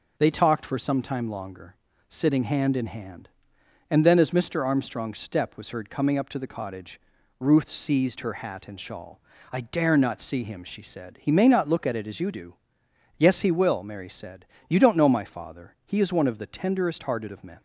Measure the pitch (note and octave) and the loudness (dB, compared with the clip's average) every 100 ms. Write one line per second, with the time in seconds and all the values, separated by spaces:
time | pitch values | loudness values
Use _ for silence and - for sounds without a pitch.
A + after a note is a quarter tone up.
0 | _ _ D#3 - E3 D#3 - C3 - C3+ | _ _ 0 4 2 2 -2 -6 -2 -2
1 | - B2+ A2+ G2+ F#2+ F2+ F2 _ _ _ | -2 -6 -4 -6 -10 -14 -20 _ _ _
2 | _ - D#3+ C3+ A2+ C#3+ C3+ C3 A2 F#2+ | _ -2 0 0 0 0 0 0 -4 -8
3 | F#2+ F#2 - _ _ _ _ _ _ D#3 | -14 -16 -20 _ _ _ _ _ _ 4
4 | D#3 F3 D#3+ F3 F3 E3 C3 C3+ - B2 | 6 6 6 2 0 -4 -2 -2 -4 -8
5 | A2+ G2+ - D#3+ A#2+ - G#2+ A#2+ G#2 - | -8 -8 -4 -4 -4 -8 -10 -8 -8 -2
6 | C#3 C#3+ C3 D3 C3 - G#2 F#2+ F2 - | 0 -2 -4 -6 -6 -8 -10 -10 -14 -20
7 | _ _ _ _ B2+ D3+ - - - C#3 | _ _ _ _ 4 4 4 -8 0 0
8 | C3 - A#2+ - A2+ F#2+ - F#2+ - G2 | 0 -4 -8 -8 -10 -12 -14 -14 -12 -12
9 | F2 D#2+ _ _ - C3 A#2+ E3+ E3 D3+ | -14 -20 _ _ -10 -10 -6 -2 4 4
10 | B2+ A2 - C3+ A2 F#2 F2 - - - | 4 0 -6 -6 -6 -10 -14 -14 -14 -14
11 | F2+ - - D#3+ B3 A#3 D3 E3 C#3 A#2 | -16 -6 2 6 6 4 2 0 0 -4
12 | G#2 G#2 F#3 A2+ F2 _ _ _ _ _ | -6 -6 -6 -6 -14 _ _ _ _ _
13 | _ _ D#3+ - G3 E3 F#3 G#2+ G2+ G#2 | _ _ 4 6 0 2 2 0 -4 -12
14 | F#2 - F#2 F#2 _ _ _ F3+ B3+ E3 | -12 -12 -14 -16 _ _ _ 6 6 6
15 | D3 A#2+ G2 F2 E2 E2+ F2 _ _ G3+ | 4 4 -2 -12 -14 -16 -20 _ _ -2
16 | F#3+ F3 C3+ G#2+ G#2 - F#3+ F#3+ F3+ - | 0 2 0 -2 -12 -8 -4 -2 -2 -4
17 | - A#2 G#2+ F#2+ F2+ E2+ | -6 -6 -6 -12 -16 -18